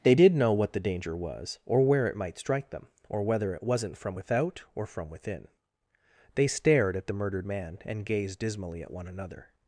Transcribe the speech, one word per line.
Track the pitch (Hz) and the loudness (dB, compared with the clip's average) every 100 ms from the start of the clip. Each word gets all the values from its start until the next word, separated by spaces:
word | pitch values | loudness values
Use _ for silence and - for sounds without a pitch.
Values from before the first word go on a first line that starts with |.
They | 131 | 6
did | 131 185 | 8 8
know | 160 117 | 8 2
what | 104 104 | 4 2
the | 101 | 0
danger | 98 90 85 | -2 -4 -6
was, | 85 85 58 - - | -6 -6 -8 -12 -14
or | - 120 | 0 2
where | 135 143 113 | 4 4 0
it | |
might | 104 90 - | -2 -8 -8
strike | - 135 - | -4 -4 -4
them, | - - _ _ | -14 -14 _ _
or | 107 | -4
whether | 104 110 101 | 0 0 -2
it | 85 | -4
wasn't | 110 123 107 - | -2 -2 -4 -8
from | 104 | -8
without | 92 - 120 165 - - | -8 0 0 0 -6 -12
or | - 107 | -8 -8
from | - 80 | -8 -10
within. | 82 - 87 50 _ _ _ _ _ _ _ _ | -10 -8 -10 -12 _ _ _ _ _ _ _ _
They | - 139 | 0 0
stared | - 156 151 95 92 | 2 4 6 4 0
at | - | -4
the | |
murdered | 101 101 95 95 | -4 -2 -4 -4
man, | 101 85 90 | -6 -8 -12
and | - 110 | -8 -8
gazed | 101 104 98 95 | -2 -2 -2 -6
dismally | 110 104 90 82 | -6 -6 -8 -10
at | 76 | -10
one | 90 90 | -12 -12
another. | 90 92 - - _ | -10 -12 -14 -20 _